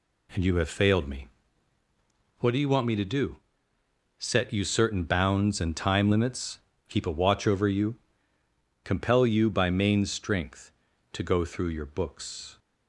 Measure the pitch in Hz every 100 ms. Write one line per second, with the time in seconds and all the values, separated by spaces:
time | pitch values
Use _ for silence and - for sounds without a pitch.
0 | _ _ _ - 92 87 78 - 101 95
1 | 69 67 - _ _ _ _ _ _ _
2 | _ _ _ _ 120 123 143 135 120 104
3 | 95 139 104 - _ _ _ _ _ _
4 | _ _ - 117 - 107 92 - 113 98
5 | 82 87 98 98 104 98 82 80 98 98
6 | 101 104 113 - - - _ _ _ 104
7 | 92 78 92 101 110 95 101 98 104 123
8 | _ _ _ _ _ _ _ _ - 92
9 | - 123 123 107 110 95 90 92 101 104
10 | 98 - - 98 73 - - _ _ _
11 | _ - 87 90 85 - 90 78 73 -
12 | 90 - - - - - _ _